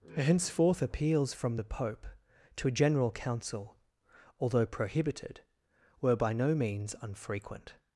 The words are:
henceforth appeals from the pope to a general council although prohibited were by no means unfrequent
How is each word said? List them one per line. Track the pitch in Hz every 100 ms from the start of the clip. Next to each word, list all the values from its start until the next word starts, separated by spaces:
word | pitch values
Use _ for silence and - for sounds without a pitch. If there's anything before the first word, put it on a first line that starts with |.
| -
henceforth | - 139 180 - - 170 180
appeals | 127 - 151 160 135
from | - 127
the | 113
pope | 110 - 120 113 - - _ _ _ -
to | 135
a | 120
general | 147 147 120
council | - 127 120 - 110 107 _ _ _ _ - - _
although | 127 120
prohibited | 110 - 104 151 151 - - - _ _ _ _ _ _
were | 131
by | 113 113
no | 113 135
means | 160 113 101 104 -
unfrequent | 110 98 - 101 - 107 - - _